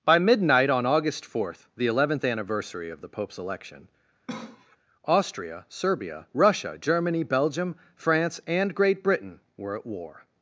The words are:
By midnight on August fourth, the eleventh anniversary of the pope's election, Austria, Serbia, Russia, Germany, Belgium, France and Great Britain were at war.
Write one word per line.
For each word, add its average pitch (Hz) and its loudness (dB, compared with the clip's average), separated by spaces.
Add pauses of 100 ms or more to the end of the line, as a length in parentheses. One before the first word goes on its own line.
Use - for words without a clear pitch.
By 165 6
midnight 170 6
on 123 2
August 151 0
fourth, 95 -6 (100)
the 120 0
eleventh 135 2
anniversary 104 -4
of 78 -12
the 90 -14
pope's - -8
election, 90 -10 (1200)
Austria, 95 -2
Serbia, 98 -4
Russia, 151 2
Germany, 170 0
Belgium, 151 -2 (220)
France 160 0
and 185 -2
Great 196 2
Britain 98 -2 (160)
were 101 -6
at - -12
war. 87 -10 (160)